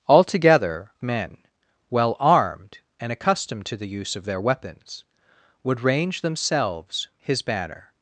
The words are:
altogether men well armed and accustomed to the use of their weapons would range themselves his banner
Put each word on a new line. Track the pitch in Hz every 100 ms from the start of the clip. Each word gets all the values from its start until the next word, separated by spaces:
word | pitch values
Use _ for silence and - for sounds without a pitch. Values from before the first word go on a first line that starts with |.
| -
altogether | 151 185 190 160 156 92 82 95 _
men | 123 120 92 - _ _ _ _ _
well | 120 117 -
armed | 143 170 95 80 95 - _ _
and | 117
accustomed | 117 - 196 - 110 95
to | 107
the | 104
use | 101 98 104
of |
their | 98 95
weapons | 110 131 90 73 - - _ _ _ _ _ _
would | 127 123
range | 127 139 180 175
themselves | 165 160 - 151 107 82 82 - - _
his | - 135
banner | - 107 82 73 - _